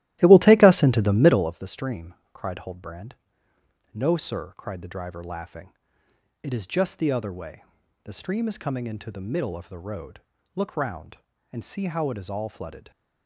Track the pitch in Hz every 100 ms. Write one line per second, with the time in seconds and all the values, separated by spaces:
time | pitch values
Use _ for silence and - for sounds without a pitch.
0 | _ _ 175 185 - 214 196 180 135 117
1 | 101 101 156 113 82 - 98 - 131 98
2 | 82 - _ - 98 90 - 90 90 85
3 | 110 - _ _ _ _ _ _ _ 107
4 | 143 170 - 98 80 - - 92 87 95
5 | 90 87 87 85 85 85 90 _ _ _
6 | _ _ _ _ 143 123 98 180 190 -
7 | 156 127 104 90 82 - _ _ _ _
8 | - - - 208 233 202 147 131 117 110
9 | - 98 98 160 120 85 - 90 95 101
10 | 71 - _ _ _ - 196 - 131 85
11 | - - _ _ _ 120 - - 190 160
12 | 151 107 92 101 107 - 82 73 - _
13 | _ _